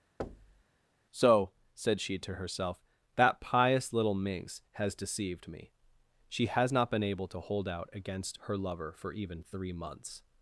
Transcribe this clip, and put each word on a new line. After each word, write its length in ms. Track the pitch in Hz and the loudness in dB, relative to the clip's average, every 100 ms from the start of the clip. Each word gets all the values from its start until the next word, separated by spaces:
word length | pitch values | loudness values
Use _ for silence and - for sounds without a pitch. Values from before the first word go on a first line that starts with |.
| _ _ - - - _ _ _ _ _ _ | _ _ -10 -10 -20 _ _ _ _ _ _
So," 420 | - 127 110 95 _ _ | 4 8 8 4 _ _
said 280 | - 117 104 | -4 0 0
she 180 | - 95 | -2 -6
to 160 | - | -6
herself," 440 | 95 90 - 92 90 _ _ _ | -6 -6 -4 -4 -4 _ _ _
that 260 | - 127 - | 4 4 4
pious 520 | - 127 127 131 - | 0 4 6 4 2
little 200 | 117 110 | 2 2
minx 480 | 98 98 90 - - _ | 2 -2 -4 -8 -14 _
has 200 | - 104 | -4 -4
deceived 540 | - 98 - 98 87 - | -4 -8 -4 -4 -6 -10
me! 240 | 82 - _ _ _ _ _ _ | -14 -16 _ _ _ _ _ _
She 200 | - 117 | -2 0
has 220 | 120 127 | 2 2
not 220 | 131 120 | 2 2
been 120 | 110 | 2
able 260 | 101 95 95 | 0 -2 -6
to 100 | 92 | -8
hold 260 | - 101 95 | -2 -2 -2
out 240 | 87 92 | -6 -8
against 460 | 104 95 95 92 - | -10 -8 -6 -8 -10
her 160 | - 101 | -4 -2
lover 340 | 95 85 78 | -2 -4 -8
for 220 | - 95 | -8 -8
even 280 | 98 95 85 | -6 -8 -8
three 300 | - 95 92 | -10 -8 -6
months." 500 | 85 80 71 - - _ _ | -6 -8 -10 -14 -16 _ _